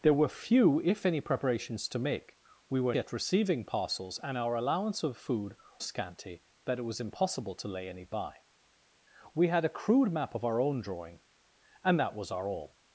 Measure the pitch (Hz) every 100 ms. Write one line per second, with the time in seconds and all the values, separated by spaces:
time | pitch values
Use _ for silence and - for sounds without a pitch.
0 | 156 143 151 - - 254 196 143 165 208
1 | 190 160 - 135 135 120 - 113 - 117
2 | 135 110 - _ _ - _ 131 123 120
3 | - 113 - 196 196 143 101 113 92 -
4 | 92 - 143 131 117 117 123 170 214 -
5 | 156 117 - 113 101 - - _ - -
6 | 92 87 95 85 _ _ - 123 117 113
7 | 110 - 190 - 98 92 104 92 92 92
8 | 90 107 82 - _ _ _ _ _ _
9 | _ - - 151 170 170 156 - - 254
10 | 233 160 131 117 117 113 143 139 101 87
11 | 85 85 _ _ _ _ _ _ 185 175
12 | 110 101 95 92 98 92 73 _ _